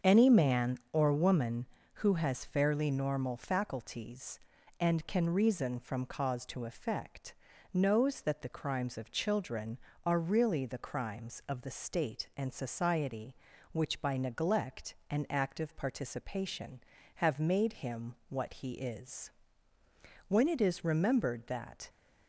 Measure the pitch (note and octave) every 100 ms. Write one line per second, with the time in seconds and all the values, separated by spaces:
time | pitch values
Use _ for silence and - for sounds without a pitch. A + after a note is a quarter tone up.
0 | F#3+ G#3 B3+ A3+ C#3+ B2 B2 B2+ _ D#3
1 | D3+ D3 F3+ F3+ A#2 A#2 B2 - _ -
2 | G#3 F3 D#3 B2+ - C#3+ D3 D3 D3+ C3+
3 | C3+ C#3 C3 A#2+ - F#3 G#3 B2+ - B2
4 | A2+ B2 - - - _ _ _ E3+ E3
5 | - F#3 E3+ F3+ A3 F#3+ B2+ B2 - B2+
6 | B2+ - C3+ B2 - C3 A#2 - - F3
7 | - - - - - - - F3+ G3 G#3+
8 | C#4 - - D3 - - C#3+ C3 B2+ -
9 | A2 - - G#3 F3+ G#2+ A2 A2+ - -
10 | F3 E3+ E3 G#3+ A#3+ D#3 B2+ B2+ - C#3
11 | A2+ A2+ A2+ - - B2+ B2+ - - F3+
12 | C3 - - - C#3 - - - F3 E3
13 | C#3 A2+ A#2 - - - - D#3+ D#3 -
14 | C#3+ C3+ C3 A#2 D#3+ G#3 B2+ - - -
15 | _ D3 D3 C#3+ C3+ - D#3 - C3+ -
16 | C3+ B2 - G3 F#3+ - - C3 - -
17 | - - E3 C#3 D#3 F#3+ A3 - B2+ A#2
18 | A#2 A#2+ _ C3+ - - C3 A#2+ B2+ A2
19 | B2+ - - _ _ _ _ _ _ _
20 | - - - G3+ D4 D#4 G3 E3+ E3 D#3
21 | F#3+ C4 C#3+ A#2+ - B2 A2+ - - _
22 | _ _